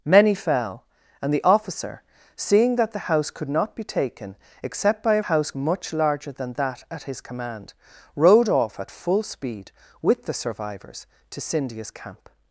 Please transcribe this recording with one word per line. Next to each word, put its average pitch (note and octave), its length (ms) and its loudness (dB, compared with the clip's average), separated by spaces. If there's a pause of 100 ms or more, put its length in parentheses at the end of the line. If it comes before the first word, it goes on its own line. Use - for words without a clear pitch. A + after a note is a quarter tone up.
Many G3+ 280 8
fell; B2 500 -2 (380)
and C#3+ 120 0
the D3 100 0
officer, E3+ 580 0 (340)
seeing A#3 400 2
that A3 180 0
the G3 60 -6
house D#3 300 0
could C#3 200 -8
not D#3+ 260 -2
be D#3+ 80 -8
taken, A2+ 520 -4 (260)
except G3+ 420 -2
by G#3+ 120 2
a G#3+ 80 0
house D#3+ 340 0
much D3 380 -4
larger D3+ 400 0
than B2+ 220 -8
that C3 360 -4
at D#3+ 140 -10
his C3 160 -8
command, A#2+ 540 -10 (420)
rode G3+ 320 6
off B2+ 320 0
at F#2+ 100 -8
full G3 320 -2
speed, A2+ 500 -8 (300)
with G3 240 0
the D3+ 80 -4
survivors, G#2 720 -8 (240)
to C#3 120 -12
Scindia's A#2+ 500 -6
camp. - 380 -18 (200)